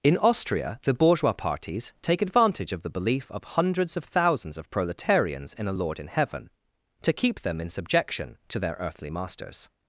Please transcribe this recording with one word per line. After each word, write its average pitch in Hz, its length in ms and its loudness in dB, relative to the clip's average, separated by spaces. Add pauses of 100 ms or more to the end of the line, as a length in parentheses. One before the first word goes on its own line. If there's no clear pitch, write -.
In 151 140 6
Austria 107 640 2
the 139 100 2
bourgeois 156 400 4
parties 82 680 -4
take 170 200 2
advantage 196 520 2
of 85 100 -6
the 82 60 -4
belief 113 420 -2
of 104 120 -8
hundreds 180 540 0
of 160 60 -4
thousands 160 540 0
of 80 120 -12
proletarians 85 840 0
in 107 140 -4
a 95 60 -2
Lord 87 280 -2
in 76 80 -10
Heaven - 420 -4 (520)
to 160 100 2
keep - 280 0
them 82 200 -4
in 85 100 -4
subjection - 680 -2 (120)
to 104 100 -4
their 87 200 -2
earthly 80 300 -8
masters." - 600 -8 (180)